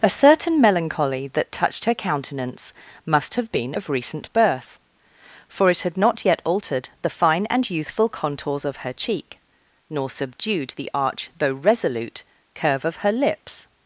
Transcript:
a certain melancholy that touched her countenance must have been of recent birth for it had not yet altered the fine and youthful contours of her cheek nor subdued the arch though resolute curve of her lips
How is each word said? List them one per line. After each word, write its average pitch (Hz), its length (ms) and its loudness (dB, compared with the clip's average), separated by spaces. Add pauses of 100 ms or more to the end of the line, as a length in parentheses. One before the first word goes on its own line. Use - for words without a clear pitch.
a 202 60 6
certain 311 500 4
melancholy 156 680 2
that - 240 -2
touched - 340 -2
her 233 80 2
countenance 139 800 -4 (320)
must 151 300 0
have 233 160 -2
been 131 240 -4
of - 160 -6
recent 135 440 -4
birth 170 460 0 (720)
for 185 220 2
it 175 100 0
had 170 160 -4
not 202 280 2
yet 180 220 2
altered 160 460 -2 (100)
the 160 80 -2
fine 170 380 2
and 254 200 0
youthful 180 400 -2
contours 143 560 -4
of 143 220 -6
her 127 80 -4
cheek - 460 -6 (500)
nor 139 220 -4
subdued 139 680 -4
the - 160 -8
arch - 460 -2
though 135 160 2
resolute 139 720 0 (280)
curve 139 320 0
of 165 120 -2
her 208 160 2
lips - 560 -2 (160)